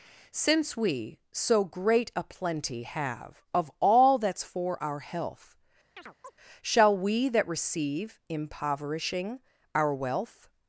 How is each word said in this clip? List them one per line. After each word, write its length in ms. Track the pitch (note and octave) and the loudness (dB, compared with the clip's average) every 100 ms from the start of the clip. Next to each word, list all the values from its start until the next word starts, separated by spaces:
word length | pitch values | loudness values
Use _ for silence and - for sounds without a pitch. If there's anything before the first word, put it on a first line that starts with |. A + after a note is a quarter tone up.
| - - - | -20 -20 -14
Since 460 | - - D#4+ D4 - | -4 2 2 0 -2
we 420 | G#3+ C3 A2 - _ | -2 -2 -6 -14 _
so 320 | - - A3 | -8 2 2
great 460 | F#3 F3+ G3 A#3 A#3 | 2 -2 2 2 2
a 80 | - | -6
plenty 600 | - - F3+ D#3+ C#3+ A#2+ | -8 -6 -4 -4 -6 -8
have, 600 | A#2 D#3+ C#3 A#2 - - _ | -8 -6 -6 -6 -14 -20 _
Of 160 | F3+ D3+ _ | -2 -2 _
all 380 | F#3+ A#3 C4 C4 | 4 6 6 4
that's 260 | G#3 F3 | 0 -4
for 400 | - F3+ F3+ - | -8 -4 -4 -4
our 200 | D3+ D3 | -6 -6
health, 560 | - F3 B2 - - _ _ _ _ - - _ - _ - - | -6 -6 -6 -8 -20 _ _ _ _ -20 -20 _ -20 _ -20 -14
Shall 340 | - A#3+ G#3+ G3+ | 0 6 6 6
we 320 | G3 A3 C4 | 0 2 2
that 180 | A3 E3+ | 2 0
receive, 720 | E3 - E3+ C#3+ D3 A3 - _ | -4 -4 -4 -2 -4 -8 -14 _
Impoverishing 1120 | D#3 D3+ - D3 C#3+ D3 D#3+ - F#3 F#3+ B3+ _ _ _ | -8 -6 -6 -4 -4 -4 -6 -4 -4 -6 -10 _ _ _
our 180 | D3+ D3+ | 0 0
wealth? 560 | C#3 C3 C#3+ A#3 _ - _ | 0 -2 -2 -4 _ -20 _